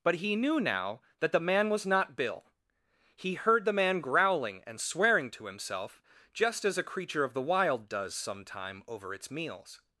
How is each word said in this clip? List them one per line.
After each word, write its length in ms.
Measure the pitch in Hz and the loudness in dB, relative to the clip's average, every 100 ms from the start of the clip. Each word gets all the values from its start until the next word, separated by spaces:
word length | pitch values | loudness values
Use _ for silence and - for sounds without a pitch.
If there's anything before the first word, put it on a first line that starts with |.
But 120 | 170 | 2
he 200 | 170 208 | 2 0
knew 240 | 208 269 320 | 0 2 0
now 420 | 165 95 95 110 _ _ | 0 0 -2 -6 _ _
that 120 | 160 | 0
the 80 | 170 | 2
man 300 | 170 190 214 | 4 2 4
was 160 | 208 | 0
not 300 | 190 190 180 | 2 2 2
Bill. 280 | 131 120 90 _ _ _ _ _ _ _ | -2 -4 -4 _ _ _ _ _ _ _
He 200 | _ 185 | _ -4
heard 300 | 175 220 226 | 0 4 4
the 80 | 214 | 4
man 280 | 202 185 185 | 2 2 2
growling 640 | 135 151 190 175 113 95 | 2 4 4 2 -2 -6
and 160 | - 110 | -14 -8
swearing 480 | - 160 220 208 127 | -6 2 4 4 2
to 140 | - | -8
himself, 560 | 104 98 - 98 107 - _ - _ | -10 -10 -6 -6 -6 -12 _ -20 _
just 320 | - 226 226 | 0 0 2
as 120 | 202 185 | -2 -2
a 60 | |
creature 400 | - 190 180 156 | -4 -8 -4 -2
of 100 | 135 | -2
the 80 | 127 | -2
wild 460 | 135 185 185 123 107 | 0 2 2 0 -4
does 280 | 104 95 | -6 -6
sometime 680 | - - 101 98 104 95 95 - | -6 -8 -8 -10 -10 -10 -10 -12
over 260 | 110 95 | -10 -8
its 160 | 98 - | -10 -10
meals. 520 | 139 160 92 - - _ _ | -8 -8 -10 -16 -20 _ _